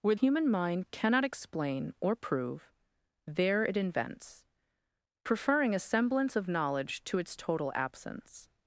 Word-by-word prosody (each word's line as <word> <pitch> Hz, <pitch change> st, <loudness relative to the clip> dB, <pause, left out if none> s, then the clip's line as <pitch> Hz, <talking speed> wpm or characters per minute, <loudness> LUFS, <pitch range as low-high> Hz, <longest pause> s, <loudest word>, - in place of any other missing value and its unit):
Where 215 Hz, +1 st, +5 dB
human 275 Hz, +7 st, +3 dB
mind 180 Hz, -4 st, 0 dB
cannot 250 Hz, +5 st, +3 dB
explain 145 Hz, -, -4 dB
or 200 Hz, +5 st, +1 dB
prove, 130 Hz, -, -4 dB, 0.5 s
there 190 Hz, +7 st, +2 dB
it 210 Hz, -, 0 dB
invents; 190 Hz, -3 st, -4 dB, 0.8 s
preferring 255 Hz, +1 st, +3 dB
a 190 Hz, -, +1 dB
semblance 250 Hz, +5 st, +1 dB
of 210 Hz, -3 st, 0 dB
knowledge 145 Hz, -6 st, -2 dB
to 195 Hz, -, -1 dB
its 180 Hz, 0 st, -3 dB
total 155 Hz, -5 st, -2 dB
absence. 130 Hz, -, -7 dB
195 Hz, 130 wpm, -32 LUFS, 160-230 Hz, 0.8 s, Where